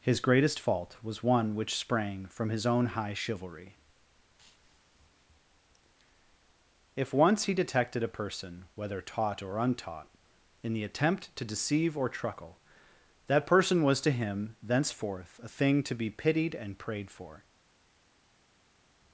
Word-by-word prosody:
His 125 -2 +2
greatest 140 +4 +5
fault 90 -1 -2
was 110 -1 -7
one 120 -3 +3
which 110 +1 -2
sprang 100 -5 -2
from 110 +3 -5
his 110 +1 -2
own 120 0 +3
high 110 -3 -4
chivalry. 95 -6 -7 3.2
If 135 0 -3
once 205 +10 +6
he 195 - +1
detected 125 -10 0
a 115 - -4
person, 95 -3 -8
whether 105 -3 -6
taught 105 +1 -3
or 100 +3 -6
untaught, 120 +1 -2 0.6
in 115 -1 -3
the 110 -2 -3
attempt 165 - -1
to 130 - -6
deceive 150 +9 0
or 130 -2 +1
truckle, - - -8 0.7
that 145 +2 +4
person 180 0 +6
was 140 -1 +5
to 155 - +4
him 110 -3 -3
thenceforth 105 -9 -2
a 115 - -12
thing 140 +2 +3
to 130 - -4
be 115 -2 -3
pitied 160 +8 +1
and 100 -7 -10
prayed 100 -3 -7
for. 80 -4 -17
115 Hz, 135 wpm, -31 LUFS, 105-140 Hz, 3.2 s, once